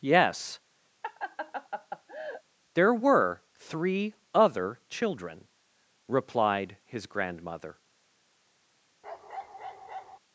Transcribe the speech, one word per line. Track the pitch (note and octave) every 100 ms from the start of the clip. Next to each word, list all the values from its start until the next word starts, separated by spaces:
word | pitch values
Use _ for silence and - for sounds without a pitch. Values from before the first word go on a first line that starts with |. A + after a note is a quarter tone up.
"Yes, | C3+ E3+ A#2+ - - - _ _ _ _ G#4+ _ F#4 - D#4 C#4 - G3+ _ - _ - D#4 - _ _ _ -
there | G3
were | A#3+ C4+ A3+ F#2 F2 _ _
three | - D#3+ F3+ F#3+ G#3+ _ _
other | F#3+ G#3+ A2+ F#2 A#2+ _
children", | - A3+ C#3+ F2 D#2+ _ _ _ _ _ _ -
replied | B2+ - A#2+ G#2+ G2+ F#2+ G2
his | _ A#2+ -
grandmother. | G2+ F#2 E2+ E2+ E2 D#2+ D#2 _ _ _ _ _ _ _ _ _ _ _ _ - E5+ - F#5+ - - F#5+ G5 F#5+ F#5+ G5 F#5+ _